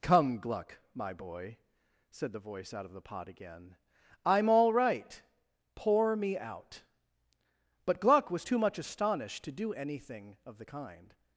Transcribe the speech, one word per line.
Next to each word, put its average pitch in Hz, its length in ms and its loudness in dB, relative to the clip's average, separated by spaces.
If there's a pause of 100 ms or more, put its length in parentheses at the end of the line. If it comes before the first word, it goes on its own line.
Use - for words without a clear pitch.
"Come, 143 380 6
Gluck, 101 400 -6 (140)
my 101 200 -4
boy," 92 440 -10 (520)
said 123 240 -8
the 107 60 -8
voice 98 340 -10
out 101 120 -8
of 92 80 -16
the 95 80 -12
pot 95 280 -10
again, 90 480 -16 (480)
"I'm 202 240 4
all 226 240 6
right; 226 480 0 (540)
pour 220 400 2
me 202 220 -2
out." - 460 -12 (1000)
But - 160 0
Gluck 269 280 6
was 175 160 -4
too 247 140 0
much 214 200 2
astonished 165 680 -4
to 151 80 -10
do 208 220 -6
anything 117 720 -10
of 110 120 -16
the 110 80 -14
kind. 101 500 -14 (240)